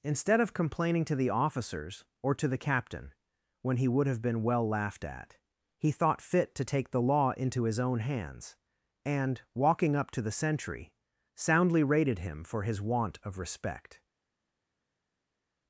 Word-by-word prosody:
Instead 150 - +3
of 235 - -1
complaining 170 0 +1
to 150 - -1
the 130 -2 +1
officers 115 - -2 0.2
or 135 +2 +3
to 150 - -1
the 130 -2 -1
captain, 125 - -3 0.5
when 130 0 0
he 130 +1 +2
would 140 +4 +3
have 125 -5 -1
been 115 -2 0
well 120 0 +2
laughed 105 -4 -3
at, - - -11 0.4
he 155 - +2
thought 155 +2 +1
fit 180 -1 +1
to 135 - -2
take 135 -1 -2
the 125 - +2
law 135 +1 +4
into 125 -1 -2
his 115 +1 0
own 125 -1 0
hands, 110 - -6 0.5
and, 135 -3 -1
walking 150 +4 +3
up 140 - -2
to 125 - -3
the 110 0 -3
sentry, 155 +3 -3 0.4
soundly 165 0 +5
rated 145 - +3
him 85 -4 -9
for 110 +4 -5
his 110 -1 -3
want 115 -1 -1
of 100 -3 -9
respect. 90 -2 -7
130 Hz, 165 wpm, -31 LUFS, 115-150 Hz, 0.5 s, soundly